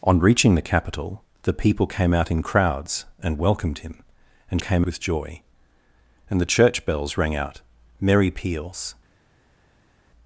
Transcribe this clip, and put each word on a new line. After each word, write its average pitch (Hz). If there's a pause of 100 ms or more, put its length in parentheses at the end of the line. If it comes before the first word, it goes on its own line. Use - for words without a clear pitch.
On 92
reaching 104
the 78
capital, 87 (220)
the 90
people 107
came 87
out 85
in 82
crowds 78 (160)
and 80
welcomed 85
him, - (480)
and 90
came 87
with -
joy, 78 (880)
and 95
the 85
church -
bells 73
rang 78
out 71 (400)
merry 98
peals. 87 (1300)